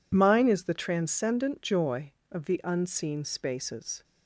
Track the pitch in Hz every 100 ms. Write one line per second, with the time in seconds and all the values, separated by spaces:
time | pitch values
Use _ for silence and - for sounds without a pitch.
0 | _ 190 190 220 254 202 - 170 - 170
1 | 165 - 220 240 269 - - 190 156 123
2 | 147 _ _ 175 151 185 - 175 180 -
3 | 156 147 147 - 143 127 - 117 - -
4 | _ _